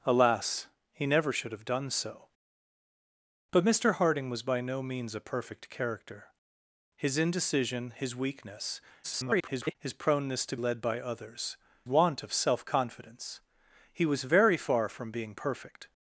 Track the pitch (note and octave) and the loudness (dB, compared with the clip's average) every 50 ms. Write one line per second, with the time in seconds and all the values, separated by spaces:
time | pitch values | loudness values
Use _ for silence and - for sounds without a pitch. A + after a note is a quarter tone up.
0 | _ C3+ B2 B2 B2 A#2 A#2 G2+ - - - - - - _ _ _ _ _ - | _ 4 6 8 8 6 6 2 -2 -6 -6 -6 -8 -12 _ _ _ _ _ -4
1 | D3 C#3 C#3+ D#3+ D#3 D3 A#2+ - - A#2+ A#2+ G#2 A2+ A#2+ B2 C3 C#3 C3 - - | 0 2 2 2 2 2 -4 -4 -4 -6 -10 -10 -4 -4 -4 -2 -2 -4 -4 -4
2 | - G#2+ - - - _ _ _ _ _ _ _ _ _ _ _ _ _ _ _ | -4 -6 -10 -12 -20 _ _ _ _ _ _ _ _ _ _ _ _ _ _ _
3 | _ _ _ _ _ _ _ _ _ _ - F3+ E3+ A3+ A3+ - - A3+ F#3 - | _ _ _ _ _ _ _ _ _ _ 4 4 4 6 2 4 2 0 2 4
4 | F#3 D#3+ D#3 C#3+ C3 B2+ B2 A2+ A#2 C3+ B2+ B2 B2 B2+ C3 C3+ C3 C3 C3 B2+ | 4 4 4 2 -2 -4 -6 -4 -2 -2 -2 0 0 -2 -4 -4 -4 -4 -4 -6
5 | A#2+ A2 G#2 G#2+ - - - B2 A2+ - G#2+ _ - - - - C3 A#2+ A2+ G#2 | -6 -6 -6 -8 -8 -4 -4 -4 -4 -6 -14 _ -16 -18 -6 -4 -4 -4 -4 -6
6 | _ - G2+ G#2 - - _ _ _ _ _ _ _ _ _ _ _ _ _ _ | _ -16 -16 -16 -16 -20 _ _ _ _ _ _ _ _ _ _ _ _ _ _
7 | - C#3+ C3 D3+ E3 E3+ F3 F3+ - - - C#3+ B2+ A2+ B2 B2 A#2+ B2 A2+ - | -2 0 0 2 0 0 0 -2 -2 0 0 0 0 0 -2 -6 -6 -8 -6 -6
8 | C#3 B2+ A#2+ B2 C3 C3+ C3+ - - G2+ G2+ G#2+ - - - - _ - - - | -6 -6 -4 -4 -4 -4 -4 -6 -14 -14 -12 -10 -8 -8 -8 -10 _ -20 -20 -14
9 | - - - - C3 B2+ A3+ F#3 - - C#3 B2+ A#2 - - _ - C3+ - _ | -12 -10 -8 -6 0 2 2 2 2 0 -6 -4 -4 -6 -6 _ -10 -10 -10 _
10 | - D#3+ D3 C#3+ C#3 C3+ C3 A#2+ - - C#3+ A#2+ A#2+ A#2+ A#2+ A#2 A#2 A#2+ A2+ A#2+ | 2 2 2 2 2 -2 -2 -4 -4 -4 -4 -2 0 -2 -2 0 -2 -2 -2 -2
11 | B2+ B2 A#2 A2 A2+ A2 A#2 - - - - _ _ _ _ _ _ B2 C3 D3 | -4 -6 -8 -8 -10 -14 -10 -10 -10 -10 -10 _ _ _ _ _ _ 2 4 4
12 | F3 F3 C#3+ - - G#2 - - - D3+ B2+ - - - - C3+ B2+ A#2 - - | 4 4 2 -2 -8 -6 -4 0 2 2 2 2 0 0 0 0 0 0 -6 -14
13 | - - A#2 - - - - - _ _ _ _ _ _ _ - - _ _ - | -18 -20 -16 -14 -14 -14 -14 -16 _ _ _ _ _ _ _ -20 -20 _ _ 0
14 | E3+ D3+ C#3+ C3 - B2+ D#3 F#3+ A3+ A3 F3+ D3+ - - C3+ A#2 A2 G2+ - - | 2 2 2 0 2 4 6 6 8 6 4 2 2 2 2 2 2 0 -4 -8
15 | B2 A2+ A2 A#2 A2+ G#2+ G2+ - - C#3+ B2 - - - _ - - _ _ _ | -10 -6 -6 -6 -6 -6 -10 -4 -4 -4 -4 -4 -8 -18 _ -20 -20 _ _ _